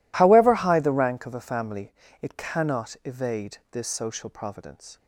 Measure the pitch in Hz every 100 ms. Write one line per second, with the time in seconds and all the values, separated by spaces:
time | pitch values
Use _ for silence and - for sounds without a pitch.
0 | _ - 185 226 233 220 185 165 147 135
1 | 127 123 127 120 - 120 110 101 101 _
2 | _ _ - - - 165 156 127 110 -
3 | 143 127 123 113 101 - _ 120 113 -
4 | 113 - 110 - 107 95 80 71 - -